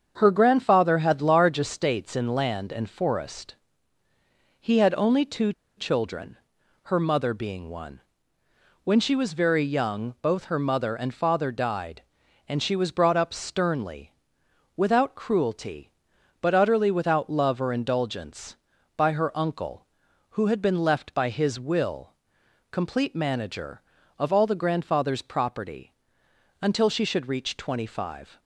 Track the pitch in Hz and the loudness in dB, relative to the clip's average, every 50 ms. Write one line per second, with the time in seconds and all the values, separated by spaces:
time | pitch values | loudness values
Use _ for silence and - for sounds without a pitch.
0 | _ _ _ - 220 202 185 190 220 247 262 262 - - 196 185 180 170 165 160 | _ _ _ 4 4 4 6 6 6 6 6 4 4 6 6 6 6 4 4 4
1 | 156 165 151 139 147 156 156 165 175 175 143 - 147 - - - - 147 123 104 | 4 2 2 2 4 4 6 6 6 4 4 0 -4 -4 -2 -2 0 0 0 -2
2 | 90 - - 131 120 120 120 131 139 127 110 98 98 98 - 113 113 101 - - | -4 -6 -4 -2 -2 0 0 0 0 0 -2 -4 -6 -6 -6 -6 -6 -6 -4 -4
3 | 185 156 117 90 71 - - - - - - _ _ _ _ _ _ _ _ _ | -2 0 0 -2 -4 -8 -12 -16 -16 -18 -20 _ _ _ _ _ _ _ _ _
4 | _ _ _ _ _ _ _ _ _ _ _ _ _ - 233 220 214 185 180 - | _ _ _ _ _ _ _ _ _ _ _ _ _ 2 4 6 6 4 4 2
5 | 202 226 247 277 285 - - - 226 208 196 _ _ _ _ _ - - 156 120 | 2 4 4 2 2 -2 -2 -2 -2 -2 -2 _ _ _ _ _ -2 0 0 0
6 | 113 - 95 82 - - - _ _ _ _ _ _ _ _ _ _ - 190 175 | 0 -2 -6 -10 -12 -14 -18 _ _ _ _ _ _ _ _ _ _ -2 0 0
7 | 165 160 156 147 131 120 117 98 113 104 95 90 87 82 85 85 80 71 69 64 | 2 2 0 0 0 -2 -4 -4 -6 -8 -8 -10 -10 -12 -12 -12 -12 -14 -16 -20
8 | _ _ _ _ _ _ _ _ _ _ _ _ _ _ _ _ _ 180 202 226 | _ _ _ _ _ _ _ _ _ _ _ _ _ _ _ _ _ 2 2 2
9 | - - 277 262 262 190 160 151 175 170 165 156 147 143 143 139 123 110 104 101 | 2 2 0 0 0 -2 -2 0 2 2 2 2 0 0 0 0 0 -2 -2 -4
10 | 110 120 123 _ - 151 180 190 - - 170 147 143 139 131 131 123 110 113 - | -6 -8 -8 _ -2 -2 -2 -2 -4 -6 -4 -2 0 0 0 0 -2 -2 -4 -4
11 | 123 131 - - - 165 165 156 151 135 120 110 123 120 107 98 87 85 80 - | -6 -6 -4 -2 0 0 0 0 -2 -4 -2 -2 -2 -2 -2 -4 -8 -10 -14 -16
12 | _ _ _ _ _ _ _ _ _ - 143 147 - - 196 185 185 165 - - | _ _ _ _ _ _ _ _ _ -4 -4 -4 -2 -2 0 0 -2 -2 2 2
13 | 170 170 170 170 165 - - - - - _ 190 180 175 160 139 107 90 76 71 | 2 4 4 2 0 -2 -6 -12 -12 -6 _ 0 0 0 0 -2 -4 -8 -10 -14
14 | 71 _ _ _ _ _ _ _ _ _ _ _ _ _ _ - 190 202 233 240 | -18 _ _ _ _ _ _ _ _ _ _ _ _ _ _ -2 0 2 4 2
15 | 262 269 _ - - - 220 185 143 113 107 - - 107 80 73 69 _ _ _ | 2 0 _ -16 -4 0 0 2 2 0 -2 -6 -10 -12 -12 -12 -16 _ _ _
16 | _ _ _ _ _ _ _ _ - 175 175 185 202 208 226 220 214 202 190 175 | _ _ _ _ _ _ _ _ -2 2 4 4 4 4 4 2 2 2 2 2
17 | 160 170 160 156 - - 151 151 143 139 127 120 131 127 120 120 117 123 123 127 | 2 2 0 0 0 -2 0 2 2 2 2 0 -2 -2 -2 -2 0 0 0 0
18 | 123 110 104 98 78 76 - - - - - _ _ _ _ _ _ _ _ - | 0 -2 -6 -10 -10 -12 -16 -16 -18 -18 -20 _ _ _ _ _ _ _ _ 0
19 | 156 156 156 151 165 151 - 156 160 160 - - 90 71 62 - _ _ _ _ | 0 0 2 0 -2 -2 -2 -2 -4 -4 -4 -6 -10 -10 -10 -14 _ _ _ _
20 | _ _ _ _ _ _ - - 214 202 233 214 185 202 185 170 165 160 151 135 | _ _ _ _ _ _ -2 0 0 0 0 0 0 0 0 2 2 2 0 0
21 | - - _ 143 127 123 110 143 156 143 120 127 123 139 170 175 135 98 78 65 | -2 -6 _ -2 -2 -2 -2 0 -2 -2 -2 -4 -6 -2 -2 0 0 -2 -4 -8
22 | 67 _ _ _ _ _ _ _ _ _ _ _ _ _ - 185 180 - - 254 | -14 _ _ _ _ _ _ _ _ _ _ _ _ _ -4 -4 -4 -2 -2 -2
23 | 277 - - 165 156 139 131 123 110 92 - 92 80 71 69 - _ _ _ _ | -2 -2 -2 -4 -2 -2 -2 -2 -4 -6 -8 -10 -10 -12 -14 -18 _ _ _ _
24 | _ _ _ - 143 143 190 202 214 214 214 170 170 175 170 170 160 - 165 147 | _ _ _ -6 -2 0 2 2 2 2 0 -2 -2 -2 -2 -2 -2 0 0 0
25 | 139 139 135 127 - - - 143 123 123 _ 110 104 90 76 65 65 _ _ _ | 0 -2 -4 -6 -8 -6 -4 -2 -2 -2 _ -8 -10 -10 -12 -14 -16 _ _ _
26 | _ _ _ _ _ _ _ _ _ _ _ _ - 208 196 - 226 214 - - | _ _ _ _ _ _ _ _ _ _ _ _ -2 -2 2 2 2 2 2 0
27 | 220 - - 180 127 127 135 131 - - - - - - 131 120 113 110 - - | -2 -2 -2 -4 -2 -2 -6 -6 -6 -8 -10 -8 -6 -6 -4 -4 -4 -6 -6 -8
28 | 98 85 76 71 71 - - _ _ | -8 -6 -8 -12 -16 -20 -20 _ _